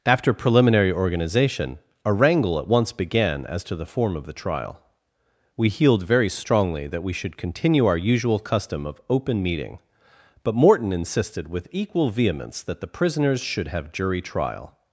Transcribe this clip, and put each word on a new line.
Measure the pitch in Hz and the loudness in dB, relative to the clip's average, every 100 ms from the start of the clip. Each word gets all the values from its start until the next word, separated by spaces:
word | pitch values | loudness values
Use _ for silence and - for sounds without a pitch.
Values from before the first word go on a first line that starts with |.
After | - 127 - | 2 2 2
preliminary | 113 127 117 123 110 95 | 0 4 6 6 6 4
organization | 87 92 85 82 110 135 - 67 65 _ _ | 2 0 0 0 0 0 -2 -8 -8 _ _
a | 107 | -2
wrangle | 101 139 170 101 78 | 4 4 4 2 -2
at | 76 | 2
once | 117 113 | 2 2
began | - 90 113 98 71 | -4 -2 0 0 -2
as | 64 90 | -6 -8
to | - | -6
the | 87 | -8
form | 78 - 113 82 | -6 -2 -2 -2
of | |
the | 71 | -8
trial. | 73 95 76 52 - _ _ _ _ _ _ _ - | -8 -6 -4 -6 -12 _ _ _ _ _ _ _ -2
We | 113 | -2
healed | - 147 110 | 4 4 4
very | 87 120 101 | 2 2 2
strongly | - - 110 92 78 71 | -4 0 2 2 -2 -6
that | 85 | -6
we | 92 | -4
should | 90 95 | -6 -8
continue | - 87 - 165 156 | -8 -8 -2 2 4
our | 110 85 | 4 2
usual | 98 120 120 104 | 2 0 0 -2
custom | - 110 - 76 73 | 0 -4 -2 -8 -8
of | 71 - | -12 -4
open | 131 131 110 | -2 0 -2
meeting; | 90 82 55 - _ _ _ _ _ _ | -2 -4 -8 -14 _ _ _ _ _ _
but | - | -4
Morton | 113 160 190 104 | 4 6 6 2
insisted | 90 85 - 104 - 78 | -4 -2 -4 -4 -8 -8
with | 87 - | -8 -8
equal | 185 208 175 139 | -8 -4 -2 -2
vehemence | 104 110 73 58 - | 0 -2 -2 -10 -12
that | - 85 | -10 -10
the | 90 | -10
prisoners | - 175 151 143 131 | -4 -2 0 0 0
should | - - 82 | -4 -6 -4
have | 87 73 | -6 -8
jury | - 95 92 | -6 -4 -4
trial. | - 92 69 52 - _ _ | -4 -4 -4 -6 -16 _ _